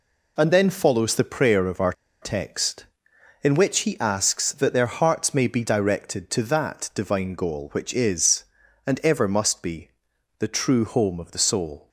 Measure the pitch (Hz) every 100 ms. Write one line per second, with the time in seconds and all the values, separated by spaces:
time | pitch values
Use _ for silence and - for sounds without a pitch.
0 | _ _ _ - 156 180 196 180 156 117
1 | 113 - 123 - 127 101 92 87 92 -
2 | _ _ - 104 82 - - - - _
3 | _ _ _ _ 143 143 196 - - -
4 | 113 98 - - - - 131 127 123 -
5 | 165 - - 143 120 123 113 107 101 101
6 | - 98 85 - 113 156 120 - - -
7 | 98 98 92 87 90 76 71 - - 123
8 | 117 85 - - _ _ _ _ - 131
9 | 160 147 104 98 104 - 87 82 - _
10 | _ _ _ _ 107 - - 123 107 127
11 | 101 87 82 - - 107 82 71 _